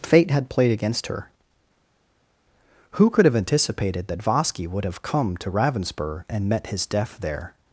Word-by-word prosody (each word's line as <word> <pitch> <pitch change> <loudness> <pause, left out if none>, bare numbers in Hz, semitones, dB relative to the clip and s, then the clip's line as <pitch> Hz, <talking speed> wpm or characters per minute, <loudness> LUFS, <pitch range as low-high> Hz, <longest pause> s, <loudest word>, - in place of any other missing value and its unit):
Fate 165 -1 +6
had 140 -2 +1
played 125 -2 +3
against 110 +1 -2
her. - - -8 1.6
Who 210 +4 +6
could 215 -1 +6
have 120 - +6
anticipated 100 -6 0
that - - -6
Voski 85 -2 0
would 100 +3 -5
have 95 -2 -6
come 115 -12 -1
to 95 - -7
Ravenspur 90 - -2
and 105 -3 -3
met 110 +1 -1
his 95 -5 -2
death 105 +3 -3
there! - - -7
105 Hz, 165 wpm, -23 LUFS, 95-135 Hz, 1.6 s, Fate